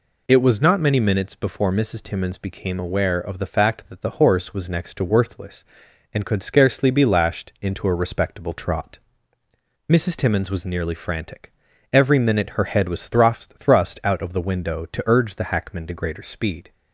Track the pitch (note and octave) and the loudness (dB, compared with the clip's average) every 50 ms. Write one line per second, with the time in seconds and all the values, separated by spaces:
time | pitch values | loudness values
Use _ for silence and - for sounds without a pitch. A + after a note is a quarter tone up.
0 | _ _ _ _ _ - B2+ C3 B2+ C3 A2+ G2+ B2+ E3 G3 F#3 D#3 D3 C#3 C3 | _ _ _ _ _ 4 4 6 6 4 2 4 2 2 2 2 2 2 2 2
1 | A2 G2+ F#2+ F#2+ F#2+ - - _ - G2 - - G#2 F#2+ F#2+ G#2 A2 - - A2 | 2 2 2 0 -2 -4 -8 _ -8 -8 -2 -2 -2 0 2 0 -2 -2 -6 -12
2 | - - G#2 F#2+ F#2 F#2 F2+ - - G2 - - - G2 F#2 F#2 F2+ F2 F#2 G2+ | -8 -6 -4 -4 -2 -4 -6 -6 -10 -12 -12 -8 -8 -6 -6 -6 -6 -4 -2 0
3 | G2 F#2+ F2+ F2+ - - F#2+ F2+ F#2+ - - G#2+ G#2 A2 A2 - - _ F#2 - | 0 0 0 -2 -4 -6 -8 -8 -8 -4 0 0 0 0 0 -6 -16 _ -16 -8
4 | - A2+ - - D#3 B2 F#2+ F#2 - - - G2+ F2 F2+ F2 F2 - - - - | -8 -8 0 2 4 4 4 2 -2 -6 -8 -8 -6 -4 -6 -6 -8 -10 -8 -8
5 | F#2+ F2 G#2+ A#2 A#2 - - - G2 G2 - - _ _ _ - - _ _ _ | -2 2 2 2 2 0 -6 -18 -18 -18 -18 -20 _ _ _ -20 -20 _ _ _
6 | _ _ - G#2+ G2+ - A2 G2 - - - C#3+ C3+ B2+ - - - C3 B2+ C#3+ | _ _ -6 -6 -2 -2 -4 -4 -4 2 4 4 4 4 2 0 0 0 2 4
7 | C#3+ A#2 G2 F2 E2 E2 - - - - _ _ - G2 F#2+ - - G2 F2+ E2+ | 2 4 4 2 2 0 -2 -6 -16 -18 _ _ -6 -6 -4 -2 -2 -2 -2 -2
8 | F2+ - - - E2+ - _ - E2 E2+ E2 - - - E2 D#2 - _ - _ | -4 -4 -2 -4 -4 -4 _ -10 -8 -8 -8 -6 -4 -4 -4 -4 -6 _ -20 _
9 | _ _ _ _ _ _ _ _ _ _ _ _ _ _ _ _ _ - D#3+ E3 | _ _ _ _ _ _ _ _ _ _ _ _ _ _ _ _ _ 0 2 2
10 | - F3+ - - - A#2 G#2 G2 F#2+ E2+ G2 F2+ - F2+ F2+ F2 E2+ E2+ E2 - | 2 -2 -4 0 0 0 0 0 -2 -2 -6 -6 -4 -4 -4 -4 -4 -4 -6 -6
11 | - - E2+ D#2+ D#2 - - _ - _ _ _ _ _ _ _ _ _ - C3+ | -6 -6 -6 -6 -6 -10 -16 _ -20 _ _ _ _ _ _ _ _ _ 2 4
12 | C#3 B2+ D3 C3+ A#2+ A2+ G#2+ G#2+ G2 - - - F#2+ - - G#2+ F#2+ F2 F2 - | 4 6 4 4 4 2 2 0 -2 -2 -2 -2 -2 2 2 0 0 0 -2 -6
13 | - - - A#2+ A2+ A2+ A2+ - - _ _ _ - - C3 G2 F2 - - - | -6 -2 4 4 4 4 4 0 -14 _ _ _ 4 4 4 4 4 0 -6 -4
14 | - G2+ G2 F2 - F2 F2+ F#2+ F2 G2 F#2+ F#2 E2 E2 D#2+ D#2+ E2 - - - | -2 -2 -2 -2 -4 -4 -4 -4 -2 -2 -4 -4 -4 -4 -6 -6 -8 -8 -8 -4
15 | - A2 A#2+ B2+ A#2+ G#2+ - - G#2+ - - E2 - - - E2+ E2 E2+ F2 E2+ | 0 2 2 2 2 -2 -6 -8 -6 -4 -4 -4 -4 -6 -10 -10 -8 -8 -8 -6
16 | - E2 D#2 - - - - _ A2+ G#2 E2 - - - _ _ _ _ | -6 -6 -6 -10 -14 -18 -8 _ -4 -4 -4 -6 -14 -20 _ _ _ _